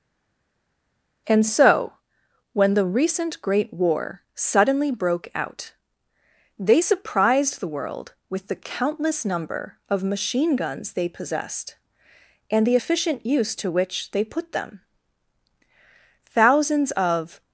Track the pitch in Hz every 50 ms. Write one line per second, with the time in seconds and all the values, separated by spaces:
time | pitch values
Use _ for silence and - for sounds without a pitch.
0 | _ _ _ _ _ _ _ _ _ _ _ _ _ _ _ _ _ _ _ _
1 | _ _ _ _ _ - 220 214 220 220 - - 277 214 156 - - - _ _
2 | _ _ _ _ _ _ _ _ _ _ _ 208 196 202 202 208 190 180 185 233
3 | 302 339 - - 330 339 - - - 190 196 208 202 - - 170 180 170 156 -
4 | - - - - _ _ _ - - - - 202 208 254 269 277 294 294 247 214
5 | 185 175 175 170 - - _ 160 147 - - - - - _ _ _ _ _ _
6 | _ _ _ _ _ _ _ _ _ _ _ - 196 170 240 311 359 - 381 -
7 | _ - - 202 190 220 254 277 285 269 - - - 165 151 143 131 - - -
8 | - - _ _ _ _ 185 196 _ - 180 - _ - - - 254 294 302 311
9 | 302 320 311 - - 202 185 170 165 - - - - - - _ _ _ 202 190
10 | 185 196 202 196 - - - 247 302 339 294 226 170 147 135 - - - - 190
11 | 175 175 170 - 175 - 160 156 - - - - - - - _ _ _ _ _
12 | _ _ _ _ _ _ _ _ _ _ 214 220 220 240 247 247 - - 339 330
13 | - 339 285 - _ 233 285 285 214 220 - - - 185 160 180 185 180 - -
14 | - - - 202 220 220 - 320 339 _ - 120 - - - 180 _ _ _ _
15 | _ _ _ _ _ _ _ _ _ _ _ _ _ _ _ _ _ _ _ _
16 | _ _ _ _ _ _ _ 233 220 240 277 302 294 294 302 294 285 254 - 190
17 | 185 175 170 165 160 165 - - _ _